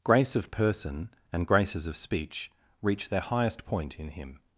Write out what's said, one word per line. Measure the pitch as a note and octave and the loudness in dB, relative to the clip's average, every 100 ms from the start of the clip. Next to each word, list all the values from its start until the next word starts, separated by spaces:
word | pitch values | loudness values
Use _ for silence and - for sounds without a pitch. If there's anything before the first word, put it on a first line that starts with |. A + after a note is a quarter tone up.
Grace | - A#2+ C3 | 6 6 6
of | A#2 - | 0 -2
person | - A2 G#2 D2+ D2 G2+ _ _ | 0 2 2 -4 -6 -8 _ _
and | E2+ | -4
graces | E2+ G2 F#2+ E2+ | 4 4 4 -4
of | E2 D#2 | -6 -6
speech | - E2+ D2+ - - _ _ _ | -4 -4 -4 -10 -12 _ _ _
reach | G#2 G2+ - | -2 -2 -2
their | F#2+ | -4
highest | - A#2+ A#2 - | 0 0 0 -2
point | - G2 D2+ - | -4 -4 -4 -8
in | D#2 | -10
him. | D2+ C2+ C#2 _ | -10 -12 -14 _